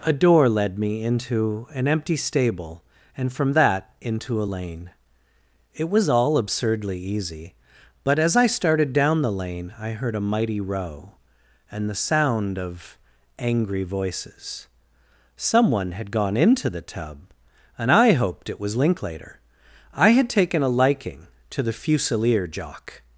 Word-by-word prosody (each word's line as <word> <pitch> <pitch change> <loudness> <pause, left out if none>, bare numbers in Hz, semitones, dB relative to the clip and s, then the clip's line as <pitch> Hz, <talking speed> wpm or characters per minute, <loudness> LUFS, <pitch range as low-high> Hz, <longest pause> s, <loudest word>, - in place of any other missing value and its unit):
A 160 - +2
door 155 -2 +6
led 105 -3 -1
me 105 +1 -3
into 115 -1 -2
an 130 +1 -1
empty 155 +2 0
stable, 90 - -2 0.3
and 130 -1 -3
from 135 +1 -1
that 95 -12 +3
into 115 -1 -4
a 105 - -3
lane. 90 -2 -9 0.8
It 160 +1 -4
was 210 +1 +2
all 120 +6 +3
absurdly 105 -4 -2
easy, 90 -4 -7 0.5
but 140 +2 +3
as 165 +6 +3
I 245 0 +7
started 155 - +1
down 150 +2 +3
the 120 - 0
lane 90 -1 -7
I 110 +1 -7
heard 115 0 -5
a 105 - -3
mighty 105 +1 -2
row 95 -6 -7 0.5
and 105 0 -5
the 105 - -6
sound 115 -8 0
of 90 -2 -10 0.4
angry 115 -5 -1
voices. 95 -1 -7 0.7
Someone 115 - +2
had 100 +2 -10
gone 105 -2 0
into 250 - +4
the 85 -1 -8
tub 75 -1 -12 0.5
and - - -1
I - - +8
hoped - - -2
it - - -8
was 105 +2 -4
Linklater. 115 - -2 0.5
I 180 +10 +6
had 245 +1 +5
taken 180 - +2
a 130 - +2
liking 130 +2 0 0.2
to - - -4
the 115 - -2
Fusilier 115 - +1
jock. 80 - -12
110 Hz, 150 wpm, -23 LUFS, 95-145 Hz, 0.8 s, I